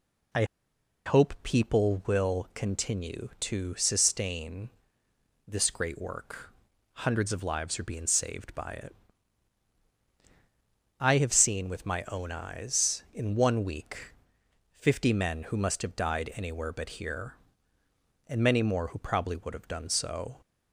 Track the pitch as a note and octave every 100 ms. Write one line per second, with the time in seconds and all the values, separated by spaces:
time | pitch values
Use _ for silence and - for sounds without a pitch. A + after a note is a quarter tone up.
0 | _ _ _ A#2+ G#2+ _ _ _ _ _
1 | - C#3 C#3+ - - B2 A2+ A2+ G#2 G2
2 | - G2 F#2+ F#2 - - G2+ G2 - G2+
3 | E2 E2+ - - - G2+ F#2 F2 - G2+
4 | - - F#2+ F2 D#2+ F#2 A2 _ _ _
5 | _ _ _ _ - G2 - - E2+ -
6 | F2 - - - - _ _ _ _ -
7 | B2+ A2+ G2+ G2 F2+ D#2 E2 - - E2
8 | E2 - - - - - - - - -
9 | _ _ _ _ _ _ _ _ _ _
10 | _ _ _ _ _ _ _ _ _ _
11 | C3 C#3 C3 - - G2 F#2 F2+ G2 F2+
12 | - F#2+ F2 E2 F#2 F#2 A2 - - -
13 | - G#3 G#2+ G#2 B2 A#2 F#2+ D#2 - -
14 | - - _ _ _ _ _ _ D3+ C3+
15 | B2+ G#2 F2+ D#2+ - G#2+ G2 - G2 -
16 | E2 D#2+ E2 - F2 D#2+ D#2+ D#2+ E2 -
17 | D#2+ D#2 A2+ - _ _ _ _ _ _
18 | _ _ - B2 A#2+ B2 A2 F#2 E2 -
19 | - G2+ F2 F2 - E2 - E2 D#2+ -
20 | - E2+ - C3 _ _ _